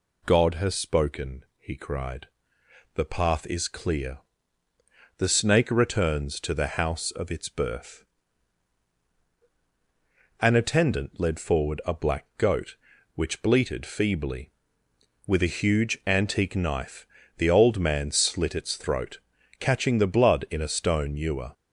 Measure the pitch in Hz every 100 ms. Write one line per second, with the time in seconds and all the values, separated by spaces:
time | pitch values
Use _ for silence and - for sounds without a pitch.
0 | _ _ - 87 85 82 95 - - 82
1 | 73 - 67 65 _ _ - 69 - 69
2 | 65 67 - _ _ _ _ - _ -
3 | 78 - 85 82 - 85 - - 92 76
4 | 65 65 _ _ _ _ _ _ _ _
5 | _ _ 92 - 107 107 - 117 120 110
6 | 85 76 71 - - 76 71 - 80 82
7 | - - 85 80 - - 65 58 - -
8 | _ _ _ _ _ _ _ _ _ _
9 | _ _ _ _ 480 _ _ _ _ _
10 | _ _ _ _ 117 120 117 160 165 82
11 | 69 - 85 78 - 82 76 76 - 80
12 | 76 69 _ - 107 73 - - _ _
13 | _ - 80 - 110 127 123 64 - -
14 | 107 90 71 64 - _ _ _ _ _
15 | _ _ - 92 87 - 104 107 113 -
16 | - 95 104 - 95 98 85 67 - -
17 | _ - - - 82 90 120 104 82 73
18 | 73 - - - 80 80 - - - 65
19 | 60 - _ _ _ _ - 123 135 117
20 | 98 104 123 78 - 78 76 - 95 80
21 | 71 73 78 69 62 - _